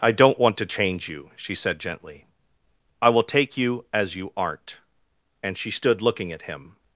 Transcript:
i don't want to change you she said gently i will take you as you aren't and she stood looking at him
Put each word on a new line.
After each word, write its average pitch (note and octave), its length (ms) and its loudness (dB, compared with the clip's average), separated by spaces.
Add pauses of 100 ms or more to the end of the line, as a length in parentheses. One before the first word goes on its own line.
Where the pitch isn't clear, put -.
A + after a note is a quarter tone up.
i A#2 80 4
don't C3+ 280 6
want A#2 180 4
to A2 80 -4
change F#2 420 -4
you D2 280 -14
she - 180 -10
said F2 260 -4
gently D#2+ 460 -12 (760)
i A#2+ 80 6
will A#2 140 4
take C#3+ 320 0
you B2 380 -4
as G2 220 -2
you F#2+ 200 -10
aren't E2+ 420 -6 (680)
and F#2+ 140 -6
she - 120 -8
stood A2 320 0
looking G#2+ 300 -2
at D#2+ 120 -14
him D2 320 -16 (200)